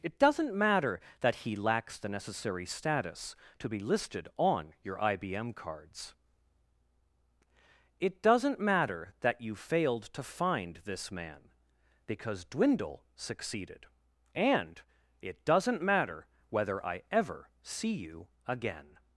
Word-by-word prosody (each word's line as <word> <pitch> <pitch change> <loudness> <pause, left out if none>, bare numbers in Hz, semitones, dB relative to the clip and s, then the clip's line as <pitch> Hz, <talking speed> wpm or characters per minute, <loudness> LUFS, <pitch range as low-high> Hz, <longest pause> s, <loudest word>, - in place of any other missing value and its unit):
It 170 -2 -6
doesn't 290 - +6
matter 205 -2 +4 0.2
that - - +4
he 110 -2 -5
lacks 110 +2 0
the 105 - -7
necessary 100 -3 -5
status 150 - -2 0.2
to - - -4
be 110 -2 -4
listed 100 - -1
on 75 0 +2
your 95 0 -7
I 105 -1 +4
B 95 0 -6
M 115 +3 -5
cards. 80 -5 -11 1.9
It 185 0 -1
doesn't 245 +3 +6
matter 165 - +2
that 120 0 +2
you 110 -2 -6
failed 120 - +1
to - - -7
find 100 - -1
this 95 +3 -7
man, 85 -6 -10 0.6
because 105 -4 -6
Dwindle 245 - +2
succeeded. - - -7 0.5
And, - - +3 0.4
it - - -10
doesn't 235 +3 +4
matter 190 - +2 0.2
whether 100 -2 0
I 90 0 -4
ever 225 +3 +1
see 225 0 -2
you 80 - -9 0.2
again!" 95 - -5
110 Hz, 130 wpm, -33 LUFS, -, 1.9 s, doesn't